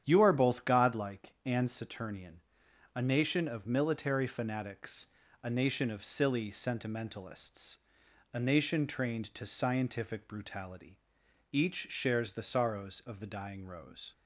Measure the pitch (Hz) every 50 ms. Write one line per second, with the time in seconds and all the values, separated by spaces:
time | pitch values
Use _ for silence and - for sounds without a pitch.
0 | _ 139 160 190 214 202 165 135 131 123 120 - - - 127 127 123 127 117 110
1 | 101 101 98 98 - - _ _ _ 135 123 123 123 120 - - 117 - - -
2 | 123 110 104 95 92 85 82 85 _ _ _ _ _ _ _ _ - _ _ 127
3 | 120 131 131 151 156 - - 180 165 143 117 110 98 117 120 135 147 160 156 -
4 | - 143 135 135 131 117 - - 117 110 107 107 101 101 95 _ - - - -
5 | - _ _ _ _ _ - _ - 120 120 123 131 139 - - 139 120 110 101
6 | - - - - 143 139 127 117 110 104 101 - - 127 120 110 - 110 110 113
7 | 113 107 - 104 92 87 - - - - _ - - - - _ _ _ _ _
8 | _ _ _ _ _ _ - 123 120 131 143 151 143 - 170 160 147 139 - -
9 | 131 120 117 113 107 - _ - 113 101 - - 131 127 127 131 131 123 - 120
10 | 113 - 113 101 - - 107 107 98 - - 101 95 92 92 90 - 80 95 _
11 | _ _ _ _ _ _ _ _ _ _ - 139 156 185 - - - - - -
12 | - 135 120 120 117 110 - 117 104 - - 127 120 117 107 101 98 98 - -
13 | - - 107 95 110 101 107 101 98 101 98 98 92 92 90 82 73 64 - -
14 | - - _ _ _